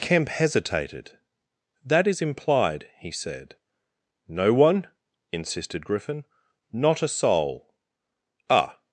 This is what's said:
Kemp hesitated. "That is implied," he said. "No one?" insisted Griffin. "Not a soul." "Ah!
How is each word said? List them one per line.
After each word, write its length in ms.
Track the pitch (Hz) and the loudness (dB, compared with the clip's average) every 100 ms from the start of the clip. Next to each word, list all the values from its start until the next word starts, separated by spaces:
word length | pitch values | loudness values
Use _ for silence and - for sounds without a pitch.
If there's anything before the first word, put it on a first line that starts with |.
Kemp 260 | - 175 147 | 2 0 0
hesitated. 880 | - 160 113 - 82 71 65 - _ _ _ _ _ _ _ | 0 0 0 -2 -4 -4 -12 -16 _ _ _ _ _ _ _
"That 220 | 127 156 196 | 0 2 2
is 140 | 190 | 0
implied," 680 | 160 139 - 139 92 76 - _ | -4 -4 0 2 2 -2 -12 _
he 140 | 87 | -12
said. 440 | - - 67 69 - _ _ _ _ _ _ - | -10 -10 -12 -16 -20 _ _ _ _ _ _ -10
"No 260 | 82 98 | 0 2
one?" 340 | 123 151 196 - _ _ _ _ | 6 6 4 -4 _ _ _ _
insisted 540 | 85 80 - 82 82 | -8 -6 -8 -8 -10
Griffin. 420 | 78 101 - 151 - _ _ _ _ | -4 -4 -4 -10 -10 _ _ _ _
"Not 320 | 113 147 160 | 0 2 2
a 40 | 156 | -4
soul." 680 | - 131 87 73 62 _ _ _ _ _ _ _ _ - | 0 2 2 0 -6 _ _ _ _ _ _ _ _ 2
"Ah! 300 | 123 67 - _ | 2 2 -10 _